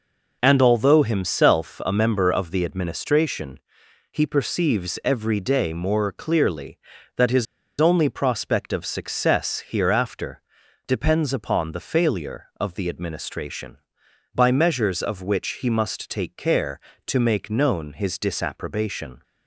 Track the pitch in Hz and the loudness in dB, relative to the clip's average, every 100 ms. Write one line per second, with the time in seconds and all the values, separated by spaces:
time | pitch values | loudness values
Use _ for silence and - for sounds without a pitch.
0 | _ _ _ _ 131 139 127 117 131 156 | _ _ _ _ 4 6 6 6 6 6
1 | 113 101 92 - 151 85 80 - - 101 | 4 0 -2 4 4 4 0 -8 -2 2
2 | 110 98 92 - 87 92 85 87 87 - | 2 2 2 2 -2 -2 -2 -2 -4 -6
3 | - 151 160 - 71 65 _ _ _ _ | 0 0 0 -4 -10 -12 _ _ _ _
4 | _ - 151 147 - - 165 107 90 - | _ -2 0 0 -2 -2 0 0 -2 -4
5 | - 127 110 107 95 135 85 82 92 107 | -2 -2 0 -2 0 0 0 -2 -2 0
6 | 104 - - 165 120 76 71 - - - | -2 -4 -2 2 2 0 -10 -16 -20 -20
7 | - - 123 127 113 _ _ - 160 180 | -14 -2 2 2 -2 _ _ 2 2 4
8 | 147 - 135 120 - 107 - 92 - - | 0 0 -2 -2 -2 -2 0 -6 -4 -10
9 | - - 165 104 - - - 107 92 110 | -8 -2 0 0 -2 -10 -6 0 2 2
10 | 123 - - - _ _ _ _ - 131 | -2 -6 -10 -10 _ _ _ _ -4 0
11 | 160 160 143 123 - 98 80 82 - 165 | 2 2 2 -4 0 0 0 -6 -2 0
12 | 170 98 69 60 - _ 101 90 87 82 | 0 0 -6 -10 -16 _ -6 -2 -4 -4
13 | 87 78 - - 73 - 62 58 _ _ | -6 -6 -8 -8 -8 -10 -12 -16 _ _
14 | _ _ _ 117 123 131 170 123 104 87 | _ _ _ 2 2 4 2 2 0 0
15 | 90 95 95 98 - - 123 113 107 - | -4 -4 -2 -2 -2 -4 -2 0 0 -4
16 | - - 87 - 160 139 71 69 - _ | -8 -6 -6 -4 0 0 0 -8 -16 _
17 | - 131 117 107 - 110 143 90 76 73 | -4 0 2 0 0 0 2 0 -4 -4
18 | 98 - 101 - 80 - 82 107 110 - | -4 -2 -4 -2 -4 -4 -6 -4 -4 -6
19 | 69 65 _ _ | -12 -14 _ _